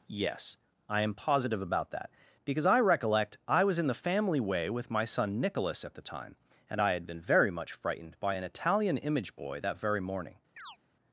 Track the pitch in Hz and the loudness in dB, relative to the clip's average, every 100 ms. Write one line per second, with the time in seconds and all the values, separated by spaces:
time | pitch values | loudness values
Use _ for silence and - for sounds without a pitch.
0 | - 101 90 - - - _ _ - 107 | -8 -2 -2 -2 -6 -6 _ _ -4 0
1 | 107 104 - 139 120 107 90 87 82 - | 0 -2 0 2 2 -2 0 -2 -2 -8
2 | - _ - _ - 139 156 240 208 170 | -10 _ -20 _ -4 0 4 4 4 4
3 | 110 107 107 - - 147 196 170 156 117 | 4 2 2 -6 0 4 4 2 0 0
4 | 170 196 208 151 101 92 82 120 - 110 | 0 0 2 2 2 0 0 -2 -2 0
5 | 110 - 104 104 185 139 90 78 - - | 0 0 0 0 -2 0 -2 -2 -8 -10
6 | - 69 55 - _ _ _ 107 101 90 | -10 -10 -12 -18 _ _ _ 0 2 2
7 | 87 85 90 175 120 85 80 - 87 80 | -4 -10 2 4 4 0 -8 -4 -4 -4
8 | 82 - 101 95 92 - 165 208 208 139 | -8 -4 -4 -2 -6 -4 0 2 2 0
9 | 151 147 95 - 69 71 98 95 107 104 | 0 -2 -4 -10 -8 -4 -4 -2 -2 -2
10 | 92 95 82 - _ - - - _ _ | -2 -6 -8 -14 _ -16 -16 -18 _ _
11 | _ | _